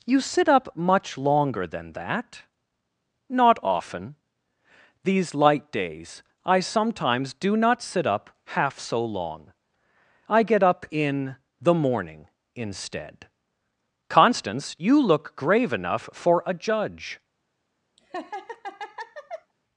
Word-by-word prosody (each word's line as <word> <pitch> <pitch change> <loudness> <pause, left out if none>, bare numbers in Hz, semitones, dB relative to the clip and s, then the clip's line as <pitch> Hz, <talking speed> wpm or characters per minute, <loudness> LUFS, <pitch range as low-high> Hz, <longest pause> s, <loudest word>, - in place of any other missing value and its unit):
"You 265 +3 +3
sit 355 +5 +1
up 270 -3 +4
much 185 +4 +1
longer 140 -7 0
than 85 0 -12
that?" - - -7 0.9
"Not 245 -3 +5
often. 95 +10 -4 0.9
These 185 -6 0
light 150 0 +3
days, 80 0 -7 0.2
I 185 +1 +4
sometimes 135 - -1
do 195 +10 -1
not 235 +2 +2
sit 190 -8 -3
up 100 +1 -2 0.2
half - - -1
so 115 - -3
long; 85 -8 -8 0.8
I 220 +2 +5
get 215 -2 +2
up 180 -1 +3
in 140 -3 -3 0.2
the 175 0 +4
morning, 100 - -3 0.3
instead. 110 -5 -10 0.8
Constance, 135 +4 +3
you 270 - +5
look 155 - +1
grave 225 +4 +2
enough - - -4
for 175 0 +2
a 185 - -1
judge!" 210 +4 -5
155 Hz, 110 wpm, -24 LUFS, -, 0.9 s, Not